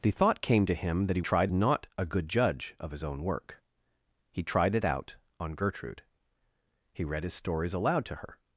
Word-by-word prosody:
The 105 Hz, -, +4 dB
thought 200 Hz, -, +4 dB
came 110 Hz, -5 st, +5 dB
to 90 Hz, -, +2 dB
him 90 Hz, +2 st, -1 dB
that 95 Hz, -1 st, 0 dB
he 90 Hz, -, +1 dB
tried 95 Hz, +2 st, +2 dB
not 95 Hz, +4 st, +3 dB
a 95 Hz, -, -1 dB
good 85 Hz, -2 st, -2 dB
judge -, -, +1 dB
of 80 Hz, -, -9 dB
his 75 Hz, +1 st, -4 dB
own 70 Hz, -1 st, -6 dB
work. 95 Hz, -2 st, -5 dB, 0.7 s
He -, -, -5 dB
tried 95 Hz, +3 st, +2 dB
it 115 Hz, -3 st, +2 dB
out 70 Hz, -6 st, -2 dB, 0.2 s
on 80 Hz, -1 st, -6 dB
Gertrude. 100 Hz, +1 st, -4 dB, 0.9 s
He -, -, -5 dB
read 75 Hz, +1 st, -4 dB
his 90 Hz, -, -3 dB
stories 85 Hz, -1 st, -1 dB
aloud -, -, +1 dB
to -, -, -8 dB
her. -, -, -14 dB
90 Hz, 205 wpm, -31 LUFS, 80-100 Hz, 0.9 s, came